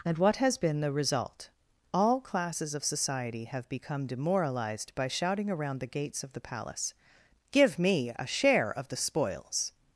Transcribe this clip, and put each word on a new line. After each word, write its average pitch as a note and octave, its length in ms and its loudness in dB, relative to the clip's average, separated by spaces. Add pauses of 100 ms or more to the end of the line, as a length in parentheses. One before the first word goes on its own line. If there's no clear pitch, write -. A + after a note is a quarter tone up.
And E3+ 120 0
what G3 200 6
has C4 200 2
been D3+ 240 0
the D3 100 0
result? C#3 580 -2 (440)
All A3+ 280 4
classes E3+ 520 -4
of D3 100 -4
society B2 640 -4
have B2 240 -6
become C#3 380 -4
demoralized B2+ 880 -2
by C3 120 0
shouting G3 420 -2
around D3 300 -4
the B2+ 80 -6
gates C#3+ 360 -6
of C3+ 100 -14
the A#2+ 80 -8
palace: - 540 -8 (560)
"Give C4+ 260 6
me F3 400 2
a C3+ 80 -6
share F#3 460 4
of B2+ 160 -8
the B2+ 100 -8
spoils." - 760 -2 (220)